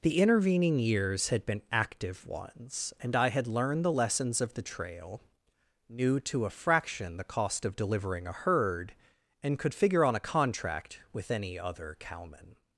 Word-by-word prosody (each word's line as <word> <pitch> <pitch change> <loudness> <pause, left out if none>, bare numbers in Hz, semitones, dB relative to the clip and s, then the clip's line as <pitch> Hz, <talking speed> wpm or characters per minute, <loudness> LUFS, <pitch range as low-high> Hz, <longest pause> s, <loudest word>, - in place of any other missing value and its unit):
The 165 +1 +3
intervening 190 - +5
years 95 -4 +1
had 120 -5 0
been 105 -2 -3
active 105 -4 -2
ones, 120 +3 -7
and 125 0 -4
I 125 +1 +5
had 135 -1 -1
learned 130 +8 0
the 175 - +4
lessons 120 -3 +2
of 120 -2 -2
the - - -7
trail, - - -10 0.7
knew 125 +3 +1
to 135 -3 -2
a - - -2
fraction 160 - 0
the 95 - -8
cost - - -2
of 95 - -3
delivering 95 -4 -3
a 90 - -7
herd, 95 - 0 0.5
and 145 -1 -1
could 155 -3 -2
figure 185 -6 +5
on 125 - +3
a 105 - -2
contract 140 - -2
with - - -8
any 100 -6 -4
other 85 -3 -9
cowman. 85 -3 -14
120 Hz, 170 wpm, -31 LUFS, 95-145 Hz, 0.7 s, intervening